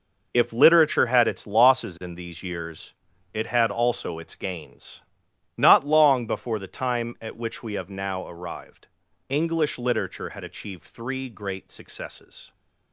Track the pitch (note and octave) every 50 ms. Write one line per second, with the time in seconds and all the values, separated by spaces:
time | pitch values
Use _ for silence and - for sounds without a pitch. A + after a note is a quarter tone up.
0 | _ _ _ _ _ _ - B2 A2+ - A2+ A#2 C#3 E3 E3 E3+ D#3 C#3 - D#3
1 | B2+ A2+ B2 B2 A#2 A2+ G2 - - G#2+ G2+ A2 A#2+ C3 B2+ - - G2+ E2+ E2+
2 | F#2 F2 E2+ F2 F2 F2 E2+ - - F2+ F2 E2+ E2 E2 D#2+ - - - _ _
3 | _ _ _ _ _ _ - G#2+ G#2 - A#2+ A#2+ A#2 A2 G2 A#2 A#2+ B2 A#2 -
4 | - F#2 E2+ D#2+ E2 - - _ - F#2+ F2+ E2 D2+ C2+ - - - - - -
5 | _ _ _ _ _ _ _ _ _ _ _ - B2 D#3 G3 F#3 C#3 C#3+ D3+ D#3
6 | D#3 D3 C3+ B2+ A#2+ G#2+ A2 - - B2 A2+ G#2 F#2+ F#2+ - - C3 B2+ B2 A#2+
7 | A#2 A#2 A2+ _ A2+ A2 A2 A2+ A#2 A2+ - - - A2+ G2+ G2 F2+ F2+ G2 F#2+
8 | G2 G2 F#2+ F#2 F2 E2 F2 E2+ F2 E2+ D#2+ D2 C#2 C#2+ _ _ - _ _ _
9 | _ _ _ _ _ _ C#3 D3+ E3 E3 E3 D#3+ D#3 C#3+ - - A#2+ B2 A#2 A2
10 | G2 F2+ - - F#2+ E2+ - G2+ F2+ E2+ - - - G#2+ F#2+ E2+ _ - _ -
11 | A#2 B2+ C3 C3 C3+ B2+ G#2+ F#2+ G#2 G2 F#2+ F#2+ _ - - - E2+ - - -
12 | F2 D2+ - - - _ - - - - _ _ _ _ _ _ _ _